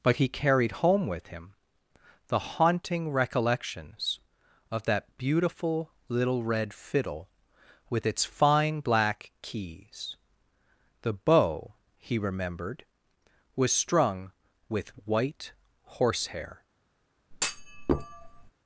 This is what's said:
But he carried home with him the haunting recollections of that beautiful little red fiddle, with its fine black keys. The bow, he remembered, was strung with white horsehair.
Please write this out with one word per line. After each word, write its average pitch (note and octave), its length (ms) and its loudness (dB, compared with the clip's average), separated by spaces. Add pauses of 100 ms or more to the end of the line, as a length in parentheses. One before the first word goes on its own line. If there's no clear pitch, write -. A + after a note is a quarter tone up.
But B2 120 4
he C3 120 2
carried C3 460 2
home F#3 340 2
with E2+ 200 -6
him F2 260 -14 (720)
the A2+ 120 0
haunting E3 720 0
recollections A#2+ 1080 -2 (520)
of A2 120 -4
that G#2 220 0 (120)
beautiful D#3+ 760 -2 (160)
little B2 360 0
red A2 300 -2
fiddle, F2 540 -4 (640)
with A#2 160 -2
its G#2+ 180 0
fine D3+ 560 4
black A2 520 0 (100)
keys. - 760 -10 (840)
The A#2 100 -2
bow, G2+ 640 2 (260)
he - 180 -4
remembered, F#2 680 -6 (720)
was C3 160 2
strung G2 580 0 (400)
with G#2 200 -2 (160)
white A#2 480 -2 (280)
horsehair. - 800 -2 (2000)